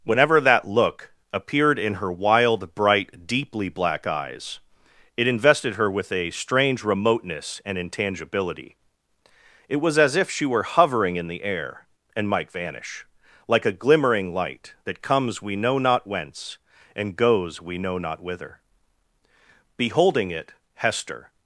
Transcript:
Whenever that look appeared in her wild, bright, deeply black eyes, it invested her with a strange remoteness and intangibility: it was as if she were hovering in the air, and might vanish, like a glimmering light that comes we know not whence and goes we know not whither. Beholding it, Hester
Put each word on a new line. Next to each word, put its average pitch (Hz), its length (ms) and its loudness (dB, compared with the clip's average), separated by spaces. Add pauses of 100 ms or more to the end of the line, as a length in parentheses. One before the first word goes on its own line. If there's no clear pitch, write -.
Whenever 147 380 4
that 127 260 4
look 101 440 0 (200)
appeared 143 460 0
in 104 180 -2
her 98 160 -4
wild, 104 640 2
bright, 101 540 2
deeply 113 420 -4
black 85 380 -2
eyes, 71 520 -8 (560)
it 120 120 0
invested 123 480 2
her 104 160 0
with 95 200 -4
a 87 200 -2
strange 131 520 0
remoteness 101 800 -2
and 101 140 -6
intangibility: 87 1000 -6 (920)
it 135 60 -2
was 151 240 2
as 143 160 6
if 185 120 2
she - 160 -6
were 120 200 0
hovering 113 540 2
in 85 100 -6
the 85 160 -10
air, 85 420 -8 (300)
and 107 120 -2
might 95 220 -2
vanish, 82 560 -12 (420)
like 117 160 2
a 113 80 2
glimmering 113 600 2
light 85 400 -6 (120)
that 92 180 -10
comes 131 360 0
we 101 160 -8
know 120 220 0
not 127 300 0
whence 87 500 -10 (380)
and 104 200 -6
goes 95 460 2
we 87 160 -8
know 92 220 -4
not 80 240 -8
whither. 87 360 -10 (1160)
Beholding 123 540 2
it, 80 220 -10 (240)
Hester - 520 -4 (160)